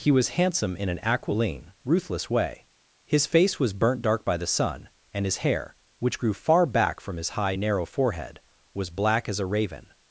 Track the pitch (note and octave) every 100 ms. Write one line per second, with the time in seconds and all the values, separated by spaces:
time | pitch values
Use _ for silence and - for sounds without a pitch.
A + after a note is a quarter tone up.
0 | D3 C3+ B2 - F3+ F3+ F#2+ F2+ G2 F2
1 | A2 A#2+ - G#2+ A2 C2+ D#2 _ B2 F3
2 | - E2+ - A#2 E2 - _ _ _ _
3 | _ D3+ - E3 F#3+ - B2 F#2+ A2+ B2+
4 | A#2 A2 - F2 F2 - A2+ C2+ - _
5 | _ G#2 G2 - D3+ F2 - _ _ _
6 | B2 - A2+ G2+ - E3+ E3 A2 F#2 -
7 | - F2 E2 - G2 F#2+ G#2+ G2+ E2+ -
8 | B2+ E2+ B1+ - _ _ _ G2 F2+ E2+
9 | G#2 A2+ - G2+ F#2+ G#2+ G2+ C2+ - _
10 | _